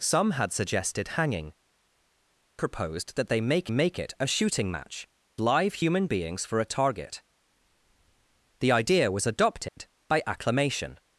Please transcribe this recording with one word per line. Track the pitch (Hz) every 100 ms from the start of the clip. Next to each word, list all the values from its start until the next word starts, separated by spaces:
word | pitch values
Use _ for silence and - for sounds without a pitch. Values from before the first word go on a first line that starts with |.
Some | - 160 214
had | 139 101
suggested | - 98 101 - - 101
hanging; | - 156 95 76 - _ _ _ _ _ _ _ _ _ -
proposed | 165 - 85 82 -
that | - 123
they | 117
make | 113 170 180
make | 117 175 -
it | 80 -
a | 139
shooting | - 214 - 98
match, | 82 - - - _ _ -
live | 110 143 196 -
human | 165 180 190
beings | 98 82 90
for | - 113
a |
target. | 113 - 135 98 71 - _ _ _ _ _ _ _ _ _ _ _ _ _ _
The | 127
idea | 120 113 180 117
was | 98
adopted | 117 104 214 - - - - _ _
by | 156 -
acclamation. | - - 123 143 - 67 - _